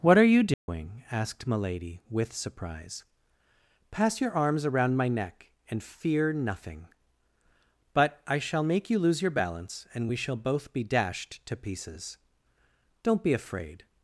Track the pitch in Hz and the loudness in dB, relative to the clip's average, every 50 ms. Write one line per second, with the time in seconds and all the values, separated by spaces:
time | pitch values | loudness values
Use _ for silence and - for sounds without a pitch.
0 | - 165 185 208 226 226 226 240 240 196 143 _ _ - 85 80 80 85 101 123 | 8 8 8 10 10 8 8 6 6 2 0 _ _ -8 -8 -8 -8 -10 -14 -16
1 | - - 123 113 110 - - _ - 131 113 107 101 92 90 87 87 85 85 90 | -12 -6 -4 -4 -4 -4 -6 _ -4 -2 0 0 0 -2 -4 -4 -8 -10 -12 -14
2 | _ _ 113 110 113 - - - - 107 - - 92 85 80 80 82 90 - - | _ _ -2 -2 -2 -2 -6 -10 -10 -10 -10 -8 -10 -10 -10 -12 -12 -14 -16 -16
3 | - _ _ _ _ _ _ _ _ _ _ _ _ _ _ _ _ _ - - | -16 _ _ _ _ _ _ _ _ _ _ _ _ _ _ _ _ _ -2 0
4 | 214 220 220 - 269 233 185 165 147 147 147 156 147 151 131 131 127 127 127 131 | 0 0 2 0 -4 0 0 0 2 2 0 0 0 0 2 2 2 2 2 2
5 | 127 123 120 113 101 87 - _ - _ _ _ _ - 113 110 - - - - | 2 0 0 -2 -2 -4 -8 _ -20 _ _ _ _ -6 -6 -6 -6 -10 -18 -6
6 | - 165 156 151 156 156 156 151 131 107 95 - - 87 80 78 85 - _ _ | -2 0 0 2 0 0 -2 -2 -2 -4 -4 -6 -10 -14 -14 -14 -18 -20 _ _
7 | _ _ _ _ _ _ _ _ _ _ _ _ _ _ _ _ _ _ _ 147 | _ _ _ _ _ _ _ _ _ _ _ _ _ _ _ _ _ _ _ 4
8 | 147 147 - _ _ - 139 147 - - - 156 156 160 170 202 - - 233 208 | 4 4 2 _ _ -4 -2 -2 -2 -2 -2 0 0 2 0 0 0 0 0 2
9 | 170 170 170 147 185 185 147 123 92 87 85 85 90 98 - - - _ - 117 | 2 2 2 2 -2 -2 0 0 -2 0 -4 -8 -10 -12 -14 -16 -16 _ -6 -6
10 | 117 113 123 120 - - 131 113 110 131 139 147 - - _ 131 117 104 131 120 | -4 -2 -2 -4 -4 -6 -6 -4 -2 -2 -2 -2 -4 -6 _ -6 -4 0 0 0
11 | 104 90 87 - - _ - - _ - - - - 107 95 - - - 78 78 | 0 0 -4 -10 -12 _ -18 -20 _ -10 -10 -8 -6 -8 -8 -8 -10 -14 -14 -14
12 | - - - _ _ _ _ _ _ _ _ _ _ _ _ _ _ _ _ _ | -14 -16 -16 _ _ _ _ _ _ _ _ _ _ _ _ _ _ _ _ _
13 | - 233 226 214 - 180 135 110 - - - 92 82 76 78 87 - _ _ _ | 0 2 2 2 4 2 2 2 0 -6 -8 -8 -8 -10 -14 -18 -20 _ _ _